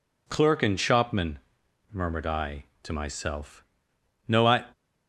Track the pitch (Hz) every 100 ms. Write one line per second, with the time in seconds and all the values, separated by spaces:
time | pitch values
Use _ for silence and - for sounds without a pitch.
0 | _ _ _ - 151 147 117 95 - 120
1 | 120 104 82 73 _ _ _ _ _ 98
2 | 87 82 80 78 76 71 - _ - 76
3 | 73 - 80 73 76 - _ _ _ _
4 | _ _ - 113 117 120 - _ _ _